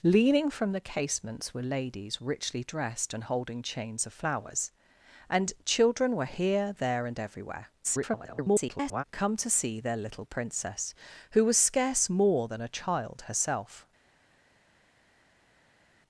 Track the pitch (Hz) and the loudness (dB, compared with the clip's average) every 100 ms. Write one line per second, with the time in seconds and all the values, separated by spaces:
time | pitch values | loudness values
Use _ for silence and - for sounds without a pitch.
0 | 170 202 247 285 302 - 208 190 - - | 8 8 8 6 2 0 -2 -2 -4 -4
1 | 143 - 113 113 - 127 127 139 131 101 | -2 -4 -6 -10 -8 -6 -2 -2 -4 -8
2 | 101 - 123 - - 127 120 156 120 117 | -8 -6 -4 -4 -4 -4 -6 -4 -4 -2
3 | - 113 117 127 123 120 120 - 113 110 | -4 -4 -2 -2 -2 -6 -6 -6 -6 -4
4 | 110 - 160 127 - - - _ _ _ | -6 -4 -2 -2 -4 -6 -6 _ _ _
5 | - - - 185 190 - - - 233 240 | -20 -20 0 2 2 -4 -2 6 6 6
6 | 254 214 127 - 185 196 202 196 127 123 | 0 0 -2 0 2 2 0 -2 0 0
7 | 120 117 107 - 101 - - _ - - | -2 -4 -8 -8 -10 -10 -12 _ -2 -2
8 | - 220 - - 143 - 127 - 285 196 | 0 -4 -4 -4 2 2 2 -2 -2 -2
9 | - - 202 220 240 - 123 110 - 117 | -6 -2 0 0 0 0 0 -2 -2 -2
10 | 107 - - - 117 - 90 101 - - | -4 -8 -8 -6 -4 -4 -6 -6 -8 -10
11 | - - - 220 220 233 - 262 254 165 | -20 -20 2 4 6 4 4 2 0 0
12 | - 185 202 151 117 110 117 - - 170 | 2 4 4 4 0 -6 -6 -6 -2 -2
13 | 113 - - 113 - 123 98 - - _ | -2 -10 -6 -2 0 -2 -4 -16 -20 _
14 | _ _ _ _ _ _ _ _ _ _ | _ _ _ _ _ _ _ _ _ _
15 | _ _ _ _ _ _ _ _ _ _ | _ _ _ _ _ _ _ _ _ _